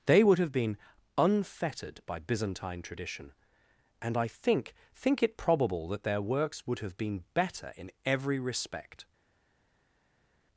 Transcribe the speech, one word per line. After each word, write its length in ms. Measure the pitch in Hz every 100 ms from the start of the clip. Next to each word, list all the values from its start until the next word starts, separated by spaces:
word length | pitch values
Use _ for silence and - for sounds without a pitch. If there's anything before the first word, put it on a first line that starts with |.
They 180 | - 185
would 160 | 220 180
have 140 | 170
been 260 | 135 113 104 - _ _ -
unfettered 800 | 170 208 190 - 165 - 85 - -
by 140 | 85
Byzantine 640 | 80 113 104 92 92 90
tradition, 500 | - - 87 - 69 _ _ _ _ _ _ _
and 160 | 117 117
I 120 | 117
think 440 | - - 185 107 _ _
think 280 | - 262 277
it 140 | 226 -
probable 520 | - 165 117 90 82
that 160 | 101
their 160 | 107 104
works 460 | 104 131 151 - -
would 120 | 123
have 180 | 104 87
been 280 | 107 98 -
better 380 | - 185 - 65 -
in 140 | 92 _
every 340 | 135 135 139 135
respect. 680 | 127 117 - 80 - - - _ _ _ _ _ _ _ _ _ _ _ _ _ _